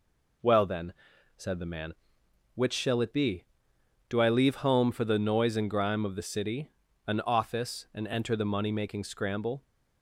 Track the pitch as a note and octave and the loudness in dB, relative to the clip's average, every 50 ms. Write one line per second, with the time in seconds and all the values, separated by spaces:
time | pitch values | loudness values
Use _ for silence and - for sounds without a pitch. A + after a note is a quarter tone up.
0 | _ _ _ _ _ _ _ _ - A#2 A#2 A2 G#2 F2+ F#2 E2+ E2+ F2 - _ | _ _ _ _ _ _ _ _ 2 4 6 6 4 2 -2 -6 -6 -10 -12 _
1 | - _ _ _ _ _ _ _ - G2+ F#2+ F2 F2 E2+ E2+ D#2+ D#2 D#2+ - _ | -20 _ _ _ _ _ _ _ -8 -6 -6 -6 -6 -8 -8 -8 -8 -10 -12 _
2 | _ _ _ _ _ _ _ _ _ _ _ A2+ B2+ B2 - - - C3+ B2 A#2+ | _ _ _ _ _ _ _ _ _ _ _ -2 -2 -2 -2 -2 0 0 2 0
3 | A#2 A2 - D3 C#3+ A#2+ F#2 F2 _ _ _ _ _ _ _ _ _ _ _ _ | 0 0 0 0 0 0 -2 -4 _ _ _ _ _ _ _ _ _ _ _ _
4 | _ _ - A#2 A#2 A2+ A#2 B2 C3 C#3 C3 - - C#3 C3 B2+ B2 B2 A2+ - | _ _ 2 4 4 6 6 4 4 2 2 2 0 4 4 4 4 4 2 0
5 | A#2 A2 A2 G#2 G#2 G#2+ G#2+ A2+ A#2 A#2+ G#2+ A2 G#2+ G2+ G2+ G#2 G2 G2+ G#2+ G#2+ | 0 2 2 2 2 2 2 4 2 2 2 0 -2 0 0 0 0 0 0 0
6 | G#2+ G2+ F#2 G2 - - - G#2+ G2+ G#2+ A2+ C#3 D#3 - _ _ _ _ _ _ | -2 -2 -4 -6 -8 -6 -6 -4 -4 -4 -4 -6 -8 -12 _ _ _ _ _ _
7 | _ - G#2 A2 - - A#2+ A2+ A2 - - A#2 B2 - - - - _ - - | _ -4 -2 -2 0 2 0 0 0 0 -4 -6 -6 -6 -8 -12 -14 _ -10 -8
8 | A2 G2+ A2+ A2+ A2+ - A#2 G#2+ G#2+ G#2 G#2 G2+ G#2 G#2+ G#2+ G#2 G#2 G2+ - G2+ | -6 -4 -4 -4 -2 -2 0 0 0 0 0 0 0 0 -2 -2 -4 -4 -4 -8
9 | G2 - - - A2 G2 G2 G#2+ G#2 A#2 B2+ C#3 _ _ _ _ _ _ _ _ | -8 -8 -6 -4 -4 -2 -2 -2 -4 -4 -6 -6 _ _ _ _ _ _ _ _